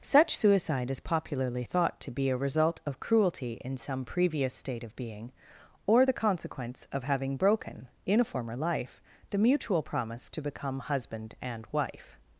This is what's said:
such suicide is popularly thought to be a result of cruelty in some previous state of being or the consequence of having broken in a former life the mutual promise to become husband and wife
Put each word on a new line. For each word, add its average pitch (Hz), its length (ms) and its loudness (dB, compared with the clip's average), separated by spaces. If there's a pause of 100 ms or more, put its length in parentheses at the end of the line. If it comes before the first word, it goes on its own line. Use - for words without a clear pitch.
such - 320 6
suicide 160 540 4
is 135 100 -2
popularly 131 640 -2
thought 170 400 -2
to - 100 -4
be 135 180 0
a 131 80 0
result 156 500 0
of 139 140 -8
cruelty 180 640 2
in 131 120 -4
some 131 280 -2
previous 151 500 0
state 123 300 -6
of 110 100 -14
being 113 380 -8 (540)
or 240 180 6
the 254 100 4
consequence 151 800 -2
of 135 120 -4
having 135 320 0
broken 190 520 0 (180)
in 208 140 4
a 247 40 4
former 117 320 -4
life 135 460 -4 (300)
the 202 80 0
mutual 214 420 2
promise 120 500 -4
to 147 120 -6
become 135 380 -4
husband 117 600 -4
and 113 320 -8
wife - 460 -6 (220)